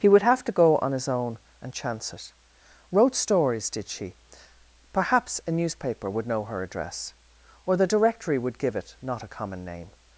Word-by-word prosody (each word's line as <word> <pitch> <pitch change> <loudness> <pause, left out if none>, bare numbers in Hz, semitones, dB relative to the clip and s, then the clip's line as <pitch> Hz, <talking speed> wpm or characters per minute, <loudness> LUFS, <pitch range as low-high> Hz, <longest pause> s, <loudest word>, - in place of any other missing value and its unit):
He 205 - +8
would 200 0 +9
have 250 +2 +5
to 235 - -2
go 165 -6 +6
on 135 +1 -1
his 130 0 -3
own 125 -3 -2 0.2
and 130 - -10
chance 115 -3 -5
it. - - -14 0.6
Wrote 230 +8 +6
stories 140 - +2
did 105 -2 -7
she? 100 -2 -8 0.8
Perhaps 240 +6 +2
a 165 - -3
newspaper 165 -11 -3
would 110 +3 -4
know 110 -3 -2
her 95 -4 -6
address; 95 - -7 0.5
or 185 - +4
the 190 +1 +4
Directory 215 - +2
would 125 -1 -5
give - - -1
it - - -8
not 125 -3 -6
a - - -14
common 95 -4 -9
name! 85 -1 -12
130 Hz, 190 wpm, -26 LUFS, -, 0.8 s, would